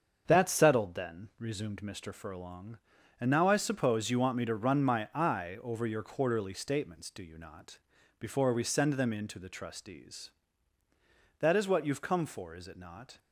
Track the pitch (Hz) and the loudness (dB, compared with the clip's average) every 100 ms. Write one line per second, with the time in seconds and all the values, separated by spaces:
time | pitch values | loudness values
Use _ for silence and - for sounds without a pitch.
0 | _ _ - 170 185 - 156 127 101 87 | _ _ 6 6 6 6 6 6 0 -6
1 | 87 82 113 _ 113 101 107 98 104 95 | -8 -10 -16 _ -8 -6 -6 -6 -8 -8
2 | - - 104 92 90 90 101 113 _ _ | -10 -10 -8 -8 -10 -12 -14 -16 _ _
3 | _ _ 123 147 185 208 - 208 131 113 | _ _ 2 6 6 4 0 2 2 2
4 | 107 123 127 123 117 110 120 143 135 117 | 2 2 2 0 -2 0 2 4 4 2
5 | 107 139 165 110 87 98 123 113 117 110 | -2 -2 0 0 -4 -8 -8 -4 -2 -4
6 | 101 - 131 113 95 98 - 143 85 85 | -6 0 2 2 -2 -8 -2 -2 -2 -12
7 | - - 85 80 80 80 - - _ _ | -16 -14 -14 -14 -16 -16 -20 -20 _ _
8 | _ _ 113 - 135 120 117 - 147 135 | _ _ -4 2 2 2 0 2 2 2
9 | 123 107 107 104 92 - 87 - - 78 | 0 -2 -6 -10 -12 -12 -12 -12 -14 -16
10 | 58 - - _ _ _ _ _ _ _ | -16 -16 -18 _ _ _ _ _ _ _
11 | _ _ _ _ 151 196 196 185 147 135 | _ _ _ _ 2 2 2 2 2 -4
12 | - 180 156 - 87 85 90 90 87 87 | 0 0 0 -6 -12 -12 -14 -14 -14 -16
13 | 135 - _ | -18 -20 _